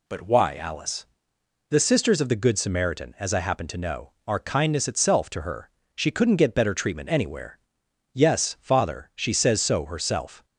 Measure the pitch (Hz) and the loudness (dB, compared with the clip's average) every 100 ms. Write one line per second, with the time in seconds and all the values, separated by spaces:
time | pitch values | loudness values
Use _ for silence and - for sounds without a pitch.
0 | _ 92 87 120 85 71 80 76 - - | _ -12 2 2 2 -2 -10 -8 -10 -10
1 | - _ _ _ _ _ _ 151 - 247 | -14 _ _ _ _ _ _ 2 4 2
2 | - 180 131 113 123 107 104 90 90 78 | 4 2 2 2 2 2 0 0 0 -2
3 | 64 - 98 95 92 - 82 90 87 67 | -10 -8 -2 -2 -2 -4 -6 -6 -6 -6
4 | 60 _ - 101 - 135 156 147 - - | -10 _ -4 -4 0 0 2 0 -2 -2
5 | - 156 - 92 80 58 - _ _ - | 2 2 0 -8 -6 -8 -12 _ _ -4
6 | 156 - 240 180 143 120 104 95 110 76 | -4 2 2 4 4 4 0 0 -4 -6
7 | 69 156 85 71 58 - _ _ _ _ | -2 -2 -2 -6 -14 -18 _ _ _ _
8 | _ 123 156 120 - - - 131 92 64 | _ 2 4 4 -2 -8 0 2 2 -6
9 | - - - 107 131 107 - 104 73 82 | -14 -8 -4 0 2 2 0 -2 -2 -6
10 | - 90 62 - _ | -4 -4 -6 -18 _